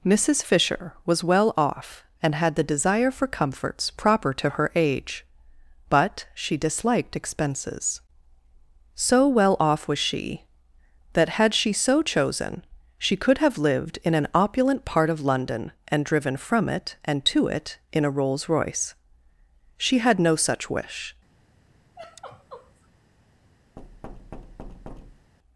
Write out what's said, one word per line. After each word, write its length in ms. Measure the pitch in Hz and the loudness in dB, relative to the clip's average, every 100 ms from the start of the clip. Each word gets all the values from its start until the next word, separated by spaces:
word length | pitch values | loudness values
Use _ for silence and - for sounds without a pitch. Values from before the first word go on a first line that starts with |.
Missus 380 | 185 208 - 294 | 4 4 4 0
Fisher 520 | - 175 - - 175 - | 2 2 2 -4 -8 -8
was 180 | - 170 | -2 0
well 300 | 170 185 220 | 4 4 4
off 500 | - 147 - - - _ _ | 2 0 -2 -16 -20 _ _
and 100 | 160 | -2
had 220 | 151 165 | 2 0
the 80 | 151 | 0
desire 480 | 147 147 185 208 254 | -2 0 0 2 0
for 160 | - 262 | -2 -6
comforts 640 | - 143 - - - - | -2 -4 -2 -8 -6 -8
proper 420 | - 214 220 139 | 0 2 2 0
to 180 | 131 147 | -2 -2
her 200 | - 151 | 0 0
age, 520 | 170 156 135 - - _ _ - - - - - | 2 0 0 -6 -14 _ _ -20 -20 -20 -20 2
but 340 | 143 180 - - | 2 2 -4 -16
she 240 | - - 156 | -12 -6 -2
disliked 580 | 156 - 226 226 - | -2 -2 0 0 -2
expenses. 840 | - - - 147 135 - - - - _ _ _ _ _ - _ _ _ | -10 -10 -4 -4 -4 -8 -8 -8 -8 _ _ _ _ _ -20 _ _ _
So 320 | - - 254 277 | -6 2 4 4
well 280 | 240 196 190 | 4 4 4
off 280 | 156 151 - | 2 0 -2
was 120 | 147 | -4
she 460 | - - 107 - _ _ _ _ _ _ - | -2 -4 -8 -10 _ _ _ _ _ _ -4
that, 160 | - 165 | 2 2
had 240 | - 220 | 4 2
she 180 | - 220 | 2 0
so 300 | 202 - 285 | 0 2 2
chosen, 640 | 320 165 135 - 50 - _ - _ _ | 2 0 0 -2 -6 -8 _ -20 _ _
she 180 | - | -4
could 220 | 190 - 269 | 0 2 4
have 200 | 302 233 | 2 2
lived 400 | 147 131 160 - | 0 0 -4 -4
in 120 | 175 | 0
an 120 | 160 143 | 2 2
opulent 520 | 165 208 - 262 277 | 2 2 2 2 0
part 260 | - 165 160 | 0 2 2
of 100 | 160 | 2
London 500 | 139 131 127 123 - _ - | 0 0 -2 -6 -8 _ -2
and 160 | 151 | -2
driven 320 | 143 151 143 | 2 0 0
from 320 | 135 - 233 143 | -4 -2 0 0
it 280 | 143 - - | -4 -6 -10
and 180 | - 143 | -4 -2
to 220 | - 302 233 | 0 0 0
it 300 | - - - _ | -2 -8 -18 _
in 100 | 160 | 0
a 60 | 147 | 0
Rolls 400 | 139 135 139 - | 0 -2 -2 -2
Royce. 460 | 156 - - - - _ _ _ _ _ _ _ _ | 0 0 -4 -8 -10 _ _ _ _ _ _ _ _
She 220 | - 254 | 0 2
had 200 | 233 190 | 4 4
no 200 | 170 160 | 4 2
such 340 | - 120 - | 0 -2 -4
wish. 440 | - - - - - _ _ _ _ _ _ _ 719 679 679 - - _ 508 _ _ _ _ _ _ _ _ _ _ _ - - - - - - - - - - - - - - - _ _ _ | -6 -6 -12 -14 -16 _ _ _ _ _ _ _ -20 -20 -18 -20 -20 _ -20 _ _ _ _ _ _ _ _ _ _ _ -20 -20 -18 -16 -16 -16 -18 -18 -16 -16 -16 -16 -16 -18 -20 _ _ _